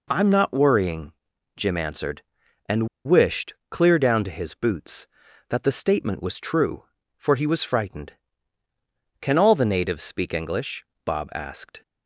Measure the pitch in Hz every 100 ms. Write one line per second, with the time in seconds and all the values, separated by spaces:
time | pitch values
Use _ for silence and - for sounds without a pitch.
0 | _ 147 208 196 202 135 143 117 92 82
1 | 76 _ _ _ _ - 101 87 78 -
2 | 73 73 _ _ _ _ - 110 110 _
3 | 131 170 90 - - - _ - 175 165
4 | 131 113 95 80 85 - 117 82 - -
5 | - _ _ _ _ 123 139 - - 202
6 | - 95 - - - 165 107 107 _ _
7 | _ _ - 131 151 160 - 120 101 76
8 | 73 _ _ _ _ _ _ _ _ _
9 | _ _ - 147 208 180 113 95 90 78
10 | - - 90 82 80 92 135 - _ _
11 | - 78 73 - 69 - - - _ _